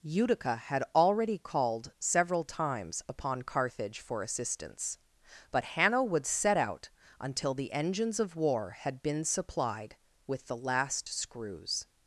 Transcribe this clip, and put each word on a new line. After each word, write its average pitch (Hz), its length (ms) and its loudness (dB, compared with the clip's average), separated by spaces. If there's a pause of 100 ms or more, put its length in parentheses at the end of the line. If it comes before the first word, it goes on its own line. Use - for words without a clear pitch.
Utica 170 520 2
had 135 280 -2 (120)
already 208 420 6
called 117 600 0
several 175 440 2
times 123 640 -4
upon 131 360 -4
Carthage 117 560 -2
for 110 240 -6
assistance; - 720 -6 (540)
but 127 120 0
Hanno 208 380 4
would 175 240 2
set 208 320 2
out 107 320 0 (320)
until 135 340 -2
the 131 200 -4
engines 190 440 0
of 196 160 0
war 131 360 2
had 131 320 -6
been 151 240 0
supplied 113 720 -2 (280)
with 135 220 -4
the 123 80 -2
last 131 540 0
screws. - 800 -6 (180)